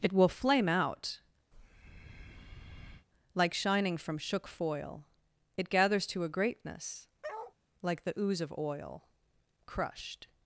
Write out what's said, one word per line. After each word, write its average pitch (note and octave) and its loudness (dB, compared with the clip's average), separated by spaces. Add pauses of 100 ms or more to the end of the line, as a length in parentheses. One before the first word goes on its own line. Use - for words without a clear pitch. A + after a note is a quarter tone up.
It F#3+ 2
will F#3 10
flame B3+ 4
out, E3 0 (2250)
like F3 4
shining G3 2
from D#3 -4
shook - -2
foil; D3+ -4 (500)
It F#3 -4
gathers G3 4
to F3 -2
a D#3 -4
greatness, - -4 (760)
like F3 -2
the - -2
ooze G3 0
of D#3 -4
oil D3 -6 (580)
Crushed. - -8 (180)